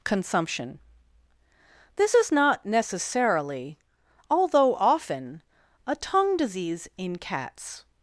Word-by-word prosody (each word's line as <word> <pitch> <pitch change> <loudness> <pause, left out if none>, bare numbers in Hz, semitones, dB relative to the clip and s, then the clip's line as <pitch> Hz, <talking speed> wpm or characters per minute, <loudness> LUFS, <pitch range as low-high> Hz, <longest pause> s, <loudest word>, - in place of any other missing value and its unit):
Consumption. 175 - -2 1.2
This 415 +4 +2
is 465 -5 +5
not 285 -5 +3
necessarily, 185 - -1 0.5
although 300 -6 +4
often, 150 - 0 0.4
a 285 - -1
tongue 385 +5 +1
disease 185 - -4
in 180 -1 -7
cats. - - -9
215 Hz, 90 wpm, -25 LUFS, -, 1.2 s, is